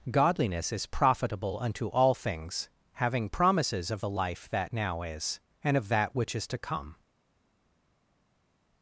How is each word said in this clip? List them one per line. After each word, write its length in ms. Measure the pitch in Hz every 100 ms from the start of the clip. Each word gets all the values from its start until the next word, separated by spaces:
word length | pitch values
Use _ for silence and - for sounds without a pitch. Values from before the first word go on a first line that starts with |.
| -
'Godliness 600 | 110 147 180 117 85 -
is 160 | 104 -
profitable 720 | - 139 127 117 101 101 101
unto 260 | 120 - 107
all 260 | 127 131
things, 540 | 127 117 82 80 - - _ _
having 360 | - 120 127 107
promises 640 | - 180 190 - 101 85
of 100 | 104
the 100 | 104
life 400 | 98 90 90 -
that 220 | 104 87
now 300 | 117 101 85
is, 380 | 85 78 - - _ _
and 120 | 151
of 140 | 139 101
that 260 | 110 104
which 200 | 123 117
is 120 | 117 -
to 100 | 123
come.' 380 | - 156 73 - _ _ _ _ _ _ _ _ _ _ _ _ _ _ _ _ _ _